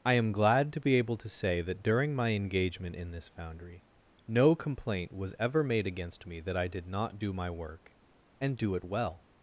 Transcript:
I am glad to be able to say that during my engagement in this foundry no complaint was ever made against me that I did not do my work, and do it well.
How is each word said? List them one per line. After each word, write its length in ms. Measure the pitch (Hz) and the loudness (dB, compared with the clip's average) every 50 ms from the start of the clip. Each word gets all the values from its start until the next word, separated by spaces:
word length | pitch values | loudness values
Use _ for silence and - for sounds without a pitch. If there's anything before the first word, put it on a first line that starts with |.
| _ | _
I 100 | 127 123 | 4 4
am 180 | 120 113 110 | 4 4 4
glad 420 | 101 101 104 107 117 131 147 151 147 | 4 6 6 6 6 6 4 2 -2
to 80 | 156 | 0
be 140 | - 139 131 | 4 4 4
able 220 | 123 120 113 117 | 6 4 2 -2
to 120 | 107 - 107 | -4 -4 -10
say 320 | - - - 95 90 87 | -6 -2 0 2 2 2
that 220 | 82 90 90 - - | 0 -2 -4 -2 0
during 320 | 110 110 120 143 151 143 | 2 2 2 2 0 0
my 160 | 131 117 113 | 0 2 2
engagement 640 | 107 101 101 95 92 95 92 92 87 - 92 87 85 | 2 2 0 0 2 2 2 2 0 -4 -8 -8 -6
in 160 | 87 87 85 | -6 -8 -8
this 160 | 85 85 - | -8 -10 -12
foundry 560 | - _ - 85 82 82 82 87 87 87 87 _ _ _ _ _ _ _ _ _ | -12 _ -12 -10 -10 -10 -12 -14 -16 -18 -20 _ _ _ _ _ _ _ _ _
no 280 | - 113 117 131 156 165 | 0 4 6 6 6 6
complaint 560 | - - 156 135 - - 120 104 92 87 - | 4 0 -6 -6 -4 -4 -2 -2 -2 -4 -6
was 240 | - 95 95 95 - | -6 -8 -8 -8 -4
ever 260 | - 113 123 135 160 151 | -2 -2 0 2 0 0
made 220 | 131 117 110 98 | 2 0 0 0
against 400 | 98 90 92 87 87 - - - | -2 -4 -4 -8 -8 -8 -12 -12
me 140 | 87 85 82 | -12 -12 -8
that 160 | 80 92 90 | -6 -2 -2
I 120 | 90 90 | 0 -2
did 200 | 90 90 95 85 | -2 -4 -8 -8
not 320 | 90 92 98 110 - - | -6 -4 -4 -4 -4 -4
do 160 | 107 107 101 95 | -4 -4 -4 -2
my 160 | 95 90 87 | -2 -4 -4
work, 460 | 85 82 82 78 80 - _ - _ _ _ _ _ _ _ _ _ _ | -6 -6 -8 -10 -12 -16 _ -20 _ _ _ _ _ _ _ _ _ _
and 180 | 135 139 131 | -4 -4 -2
do 180 | 110 117 104 92 | 0 0 0 0
it 80 | 90 - | -2 -2
well. 420 | 87 98 113 120 87 85 - - _ _ _ | -2 -2 -2 -2 -2 -4 -8 -20 _ _ _